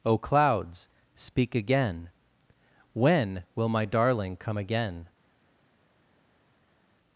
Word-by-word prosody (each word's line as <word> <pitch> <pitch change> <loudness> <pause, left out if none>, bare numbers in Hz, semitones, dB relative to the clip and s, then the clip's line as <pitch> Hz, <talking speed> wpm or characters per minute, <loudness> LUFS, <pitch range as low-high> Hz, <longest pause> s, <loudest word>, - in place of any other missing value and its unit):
O, 115 0 +4
clouds, 110 - +1 0.3
speak 125 -2 -2
again." 110 -8 0 0.8
"When 115 - +2
will 115 0 -1
my 110 -1 0
darling 110 -3 +1
come 105 +3 -6
again?" 100 -5 -4
110 Hz, 85 wpm, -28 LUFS, 95-125 Hz, 0.8 s, O